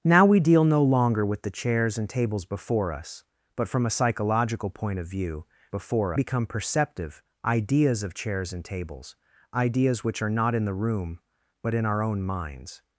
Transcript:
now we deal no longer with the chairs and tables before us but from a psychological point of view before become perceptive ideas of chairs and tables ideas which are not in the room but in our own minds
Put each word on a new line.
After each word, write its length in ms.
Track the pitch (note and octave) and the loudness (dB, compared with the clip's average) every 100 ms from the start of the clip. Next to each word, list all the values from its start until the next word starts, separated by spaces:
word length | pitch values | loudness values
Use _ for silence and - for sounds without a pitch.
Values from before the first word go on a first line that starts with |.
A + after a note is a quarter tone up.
now 220 | E3 F3 | 6 8
we 140 | G3 G3+ | 8 6
deal 240 | D#3 E3 | 6 6
no 200 | D#3+ D3+ | 6 4
longer 420 | C#3 C3 A#2+ G#2+ | 4 4 4 2
with 180 | G2+ G#2 | 0 -2
the 80 | G#2 | -6
chairs 460 | - A#2+ A#2 A2+ A2 | -4 -2 0 0 -2
and 120 | G#2+ | -4
tables 360 | B2+ A#2 G#2 | -2 -2 -2
before 460 | F2 G2 - A2+ F#2 | -6 -10 -2 -2 0
us 320 | C#2+ - - _ _ _ | -4 -12 -18 _ _ _
but 120 | - A2+ | -6 -2
from 180 | C3 | 0
a 60 | A#2+ | 0
psychological 800 | - B2 - G#2+ A2 A#2 A2+ G2+ | 0 0 0 0 0 0 -2 -6
point 280 | - G#2+ F#2+ | -4 -4 -4
of 100 | E2+ | -4
view 380 | F#2+ F2+ D#2 - _ _ | -4 -4 -6 -10 _ _
before 460 | G2 - A#2 G2 | -10 -2 -2 0
become 340 | E2 C3 B2+ A2+ | -2 0 -2 -2
perceptive 760 | G#2+ - D#3 D3 - D#2+ - _ _ | -4 -4 -2 -2 -4 -10 -10 _ _
ideas 580 | - A#2 G2+ C#3 D3 A2+ | -2 -2 2 2 2 0
of 120 | G2+ | -6
chairs 380 | - A2+ F#2+ F2+ | -8 -6 -4 -6
and 120 | F2+ | -8
tables 520 | E2 F#2+ E2 C#2 B1+ - _ _ _ | -8 -8 -8 -12 -16 -20 _ _ _
ideas 500 | B2 B2 A#2+ C3 A#2+ | -2 0 2 0 0
which 200 | A#2 G#2+ | -4 -2
are 80 | G#2+ | -2
not 240 | A2 A#2 | 0 0
in 100 | A#2 | 0
the 80 | G#2 | -2
room 480 | F#2+ A2+ G#2+ E2+ E2+ _ _ _ _ | -2 -2 -2 -4 -10 _ _ _ _
but 120 | A#2 | -4
in 100 | A2+ | -2
our 180 | A2 G#2 | 0 0
own 200 | A2 G#2 | 0 -2
minds 580 | F#2+ F#2+ D#2 C2 - - _ | -2 -4 -6 -12 -16 -20 _